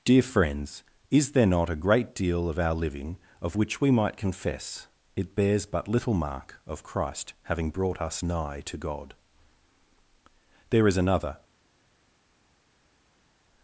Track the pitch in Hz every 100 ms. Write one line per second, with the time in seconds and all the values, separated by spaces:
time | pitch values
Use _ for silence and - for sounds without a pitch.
0 | - 127 120 107 80 71 71 - _ _
1 | _ 135 127 135 107 87 85 80 87 117
2 | 110 - 92 87 85 78 82 82 82 71
3 | 73 90 _ _ 87 104 104 - 139 120
4 | 104 - 95 87 98 67 - - - _
5 | _ - 90 - 101 104 - 85 - 117
6 | - 98 76 67 - - - 78 - 101
7 | 71 - - - - 85 80 92 95 92
8 | 80 - 85 85 76 71 - 80 80 73
9 | 69 - _ _ _ _ _ _ _ _
10 | _ _ _ _ _ _ _ 117 107 92
11 | 90 90 76 71 _ _ _ _ _ _
12 | _ _ _ _ _ _ _ _ _ _
13 | _ _ _ _ _ _